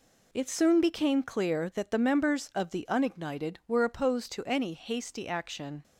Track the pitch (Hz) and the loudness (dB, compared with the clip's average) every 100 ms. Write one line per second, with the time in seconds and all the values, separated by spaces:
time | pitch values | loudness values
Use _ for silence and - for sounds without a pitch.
0 | _ _ _ - 262 - 320 339 330 - | _ _ _ -6 -6 2 6 6 4 2
1 | 302 277 262 226 180 156 170 - 202 226 | 2 2 0 -2 0 0 0 -4 -2 2
2 | 247 285 294 285 - 202 180 185 - 240 | 4 4 2 0 -2 -4 -4 -6 -2 0
3 | 262 - 156 143 156 180 - 233 233 - | 0 -2 -8 -4 -6 -6 -2 2 2 2
4 | 269 247 - - - 269 208 165 - 233 | 0 0 -4 -8 -2 0 -2 -6 -6 -6
5 | - - - 175 - - 143 147 - | -6 -10 -6 -6 -6 -10 -10 -12 -14